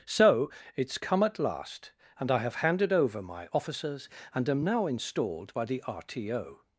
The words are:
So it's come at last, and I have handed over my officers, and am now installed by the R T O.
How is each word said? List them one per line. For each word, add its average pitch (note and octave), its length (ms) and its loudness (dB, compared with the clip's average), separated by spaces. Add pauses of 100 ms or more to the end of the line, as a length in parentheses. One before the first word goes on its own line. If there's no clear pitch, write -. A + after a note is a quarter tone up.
So D3 440 6 (260)
it's B2+ 220 -2
come - 280 2
at G#3+ 160 -2
last, F#2 520 -4 (280)
and C3 120 0
I B2 80 4
have A#2 160 -2
handed F3+ 380 2
over A#2+ 280 2
my F2 320 -8
officers, C#3+ 560 -4 (240)
and B2+ 160 0
am C#3 160 2
now G#3+ 220 0
installed A2+ 680 -4
by A#2 120 -2
the B2+ 220 -4
R F2+ 160 -8
T A2 300 -8
O. D2+ 280 -8 (180)